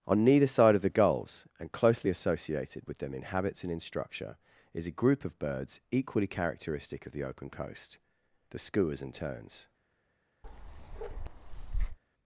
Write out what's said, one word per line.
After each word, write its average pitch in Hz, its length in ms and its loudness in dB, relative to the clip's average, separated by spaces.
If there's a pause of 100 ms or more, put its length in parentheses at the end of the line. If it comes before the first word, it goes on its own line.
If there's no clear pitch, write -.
On 104 160 4
neither 139 240 8
side 113 260 8
of 98 80 4
the 95 80 2
gulls, 82 580 2 (120)
and 82 120 -10
closely - 380 4
associated 80 800 -2
with - 120 -10
them 69 140 -6
in 65 100 -8
habits 95 420 -4
and 87 80 -2
in 85 80 -4
structure, - 560 -8 (360)
is 82 140 -6
a 82 40 -4
group 131 340 2
of 85 140 -8
birds 67 420 -4 (100)
equally 120 360 0
characteristic 76 800 -4
of 65 60 -12
the 71 120 -6
open 67 260 -8
coast, - 500 -12 (500)
the - 100 -12
skuas 76 420 0
and 67 100 -10
terns. 60 560 -10 (2500)